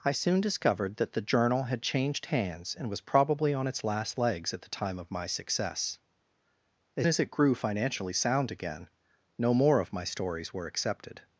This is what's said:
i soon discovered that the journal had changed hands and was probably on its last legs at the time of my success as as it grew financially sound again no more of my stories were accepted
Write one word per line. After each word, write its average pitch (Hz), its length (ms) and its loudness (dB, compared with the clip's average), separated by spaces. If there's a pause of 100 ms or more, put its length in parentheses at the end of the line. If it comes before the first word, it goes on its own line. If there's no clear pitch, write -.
i 143 100 2
soon 180 280 4
discovered 107 560 0
that - 160 0
the 117 80 0
journal 120 420 4
had 120 200 -2
changed 139 440 -2
hands 90 480 -2
and 120 140 -6
was 101 120 -4
probably 147 520 2
on 135 140 -2
its - 160 -6
last 107 340 -2
legs 120 340 0
at 92 120 -10
the - 60 -20
time 95 280 -4
of 87 140 -10
my 90 160 -4
success - 720 -6 (960)
as 143 100 2
as 165 160 4
it 139 100 0
grew 143 240 6
financially 104 580 -2
sound 123 380 0
again 85 380 -8 (480)
no 120 160 2
more 135 260 6
of 87 140 -2
my 90 100 -4
stories 85 500 -6
were 87 140 -6
accepted - 540 -6 (180)